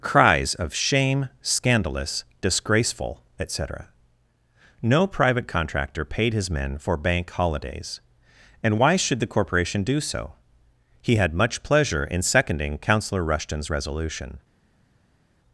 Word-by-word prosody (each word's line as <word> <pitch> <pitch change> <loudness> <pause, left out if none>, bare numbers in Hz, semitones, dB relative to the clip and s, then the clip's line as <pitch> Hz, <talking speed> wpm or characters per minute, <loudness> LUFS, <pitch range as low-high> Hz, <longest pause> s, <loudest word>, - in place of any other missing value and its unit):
(Cries - - +5
of - - -6
'shame', 135 -1 +2
'Scandalous', 105 - +1 0.2
'Disgraceful', 110 - 0 0.2
et - - -7
cetera). - - -6 0.9
No 140 +11 +4
private 125 -10 +1
contractor 75 -4 -3
paid 115 +2 -1
his 100 -4 -2
men 70 -3 -5
for 80 +3 -2
Bank 90 +3 -1
Holidays, 85 -5 -4 0.6
and 105 -1 +2
why 130 +8 +6
should 145 -9 +1
the 120 - -1
Corporation 95 -1 0
do 130 +8 0
so? 150 - -5 0.7
He 120 -2 +2
had 90 -6 +2
much 115 +7 0
pleasure 135 - +2
in 90 +4 -4
seconding 75 -4 +2
Councillor 100 -3 0
Rushton's 75 -1 -4
resolution. 75 +1 -6
95 Hz, 125 wpm, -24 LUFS, 80-120 Hz, 0.9 s, why